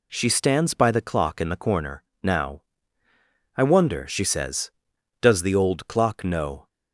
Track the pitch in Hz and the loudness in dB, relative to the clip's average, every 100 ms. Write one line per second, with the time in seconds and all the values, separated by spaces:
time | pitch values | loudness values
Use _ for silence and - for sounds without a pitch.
0 | _ - 120 - 143 135 160 - 120 113 | _ -4 0 2 2 2 0 2 2 2
1 | - 117 78 - 82 87 - 92 73 73 | -2 0 0 -2 -6 -4 -2 -2 -2 -12
2 | _ _ 92 87 69 73 _ _ _ _ | _ _ -2 -2 -2 -10 _ _ _ _
3 | _ _ _ _ _ - 135 185 165 71 | _ _ _ _ _ -2 4 4 4 -2
4 | 69 - 95 80 67 - - _ _ _ | -6 -4 -2 -2 -4 -6 -8 _ _ _
5 | _ _ 120 98 90 95 95 90 - 113 | _ _ 4 4 2 2 2 -2 -4 0
6 | 113 - 92 85 73 67 _ _ _ | 0 -2 -4 -4 -4 -8 _ _ _